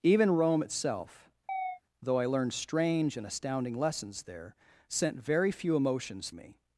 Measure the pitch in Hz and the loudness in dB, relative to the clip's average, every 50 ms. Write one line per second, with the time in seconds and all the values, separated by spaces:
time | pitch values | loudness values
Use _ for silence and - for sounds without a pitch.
0 | - 170 196 214 220 196 175 160 165 165 165 156 151 - - - - 143 113 95 | 6 6 6 6 6 4 4 4 4 4 4 2 0 -2 -4 -4 -2 -2 -2 -4
1 | 85 - - - - _ _ _ _ - 762 762 740 740 740 - _ _ _ _ | -6 -12 -14 -20 -20 _ _ _ _ -6 -6 -4 -4 -4 -6 -10 _ _ _ _
2 | - 127 127 127 123 123 135 135 127 123 - - - - - 160 165 165 165 160 | -2 0 2 2 2 2 2 0 0 0 -2 -6 -6 -2 0 2 2 2 2 2
3 | 156 147 - 120 107 101 - - - 135 135 135 123 123 117 120 147 160 151 - | 2 0 -2 -4 -8 -8 -8 -8 -6 -4 -2 -2 -2 -4 -2 0 -2 -2 -2 -4
4 | - 101 101 - - - 90 85 82 87 - _ _ - - _ _ _ - - | -10 -10 -12 -12 -14 -12 -14 -12 -14 -14 -18 _ _ -20 -20 _ _ _ -2 -2
5 | - 156 - 131 113 147 151 170 185 196 185 - - 170 160 147 135 135 131 131 | -2 -2 -2 -4 -2 0 2 4 4 2 0 0 0 2 2 4 2 2 0 -2
6 | - - 104 95 95 - 87 82 - - - _ _ _ _ | -4 -8 -10 -12 -12 -12 -14 -16 -18 -20 -20 _ _ _ _